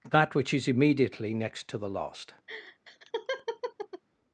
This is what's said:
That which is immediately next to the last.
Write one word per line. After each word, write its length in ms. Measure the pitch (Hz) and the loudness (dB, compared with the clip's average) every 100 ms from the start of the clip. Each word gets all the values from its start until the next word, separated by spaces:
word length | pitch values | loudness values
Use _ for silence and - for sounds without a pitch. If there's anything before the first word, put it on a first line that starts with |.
| - | 4
That 240 | 156 151 | 4 4
which 180 | - 127 | 2 0
is 160 | 143 135 | 0 2
immediately 680 | 123 151 139 123 - 110 | 4 6 6 2 0 -4
next 320 | 110 110 - - | -2 -4 -6 -10
to 100 | 110 | -6
the 120 | 101 | -6
last. 440 | 95 - - - - - 440 - _ - _ - 453 - 523 - 466 494 - 403 370 _ _ _ | -4 -6 -10 -18 -20 -16 -16 -16 _ -20 _ -10 -10 -8 -8 -8 -8 -10 -10 -14 -14 _ _ _